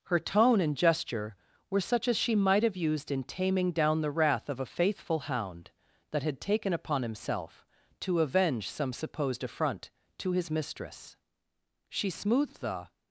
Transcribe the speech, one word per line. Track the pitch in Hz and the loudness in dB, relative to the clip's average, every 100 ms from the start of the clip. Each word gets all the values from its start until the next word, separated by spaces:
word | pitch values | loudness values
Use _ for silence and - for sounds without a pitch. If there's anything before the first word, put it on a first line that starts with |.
Her | - 170 | 2 0
tone | - 202 247 220 | 2 4 6 6
and | 156 143 | 4 4
gesture | 170 160 - 110 107 - _ _ _ | 4 4 -2 -4 -4 -10 _ _ _
were | 196 | -2
such | - 240 247 | 0 0 2
as | 233 | 0
she | - | 2
might | 214 196 202 | 2 4 4
have | 220 | 2
used | 180 160 151 - | 0 0 0 -2
in | 135 | -4
taming | 131 - 185 185 185 | -4 -4 0 2 0
down | 160 156 156 | 2 2 2
the | 151 | 0
wrath | 147 156 123 - | 2 2 2 -2
of | 127 | -6
a | |
faithful | 131 - 180 - - 160 | -6 0 0 0 -2 -2
hound, | - 127 98 85 87 _ _ _ _ | 0 -2 -4 -8 -16 _ _ _ _
that | 151 | -4
had | 147 143 | -2 -4
taken | - 214 196 | -2 -2 0
upon | 170 - 143 | -4 -2 -2
himself | 120 110 - 104 82 - _ _ _ _ | -2 -4 -4 -4 -6 -16 _ _ _ _
to | - 175 | -2 0
avenge | 151 180 180 120 - | 2 2 2 0 -6
some | - 131 | -4 -4
supposed | 123 151 - 139 123 | -4 -8 -2 -2 -2
affront | 127 - - 101 - _ _ - | -6 -2 -2 -2 -10 _ _ -6
to | 185 | -2
his | 180 170 | -2 0
mistress. | 156 147 - 80 - - - _ _ _ _ _ _ _ | -2 -4 -10 -12 -12 -20 -20 _ _ _ _ _ _ _
She | - 202 | -4 -4
smoothed | - 202 254 285 - | -2 0 0 0 -4
the | 120 92 87 _ _ | -6 -6 -8 _ _